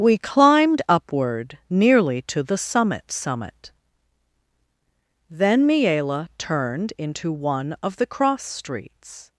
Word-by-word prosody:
We 225 0 +5
climbed 295 +7 +5
upward 140 -5 -1
nearly 190 - +4
to 150 +2 -4
the 170 +8 -3
summit 210 +1 -2
summit; 125 -7 -7 1.6
then 200 - +3
Miela 155 - 0
turned 155 - -4
into 155 +2 -7
one 145 -1 -5
of 195 0 -5
the 245 - -1
cross 275 0 -1
streets. - - -12
170 Hz, 110 wpm, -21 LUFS, 145-235 Hz, 1.6 s, We